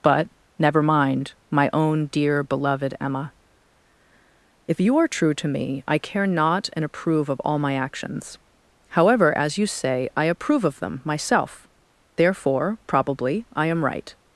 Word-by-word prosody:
But, - - +4 0.3
never 155 0 +4
mind, 140 -3 +2 0.2
my 145 -2 +4
own 155 0 +1
dear 145 0 +1
beloved 135 -1 -2
Emma: 135 +1 -5 1.3
if 165 - -2
you 230 +10 +4
are 330 0 +5
true 160 - +1
to 155 +3 -4
me, 135 -1 -4
I 150 - +3
care 200 +5 -2
not 170 +1 +1
and 160 -1 -3
approve 150 0 -2
of 135 - -2
all 150 0 -1
my 140 -1 -1
actions. 130 +1 -7 0.5
However, 170 -2 +5
as 145 +1 -1
you 210 +1 +1
say, 130 -8 -2
I 150 - +2
approve 240 - +1
of 140 -5 -1
them, 130 - -7
myself; 150 -2 -1 0.5
therefore, 175 +3 +1
probably, 135 - -1
I 155 +1 +1
am 165 -2 0
right. 130 - -5
150 Hz, 155 wpm, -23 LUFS, 140-165 Hz, 1.3 s, are